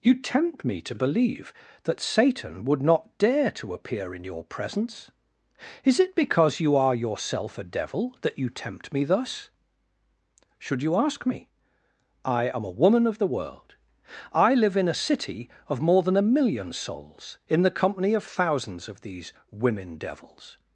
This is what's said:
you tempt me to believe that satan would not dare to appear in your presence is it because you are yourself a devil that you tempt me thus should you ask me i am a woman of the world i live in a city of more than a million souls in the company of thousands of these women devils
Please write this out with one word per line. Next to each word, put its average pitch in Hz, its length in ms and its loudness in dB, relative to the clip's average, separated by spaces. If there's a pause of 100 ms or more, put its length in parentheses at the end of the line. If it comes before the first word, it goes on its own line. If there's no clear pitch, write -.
you 254 140 6
tempt 320 500 -2
me 98 160 -2
to - 140 -10
believe 156 580 -2 (300)
that - 160 -2
satan 107 640 0
would 139 160 0
not 156 380 2
dare 254 320 2
to 98 220 -10
appear 92 420 -8
in 90 80 -12
your 87 200 -10
presence - 680 -6 (720)
is 262 160 4
it 370 160 2
because 165 440 4
you 147 160 4
are 135 200 4
yourself 110 640 -6
a 101 40 -8
devil 92 580 -4
that - 180 -4
you 131 100 -2
tempt - 420 -12
me 139 120 0
thus 190 480 -2 (1040)
should 127 240 -4
you 156 140 0
ask 277 320 -2
me - 220 -6 (760)
i 120 200 0
am 120 200 -4
a 90 120 -8
woman 220 280 6
of 220 140 -2
the 185 120 0
world 78 440 -8 (580)
i 208 220 4
live 214 200 2
in 190 120 2
a 165 160 -2
city - 480 -4 (160)
of 127 140 -2
more 175 200 4
than 185 160 2
a 202 100 4
million 180 460 0
souls - 640 -12 (100)
in 160 140 4
the 180 160 2
company 196 380 2
of 202 80 -2
thousands 127 680 -2
of 101 120 -14
these 92 320 -12 (180)
women 104 460 -2
devils - 600 -14 (180)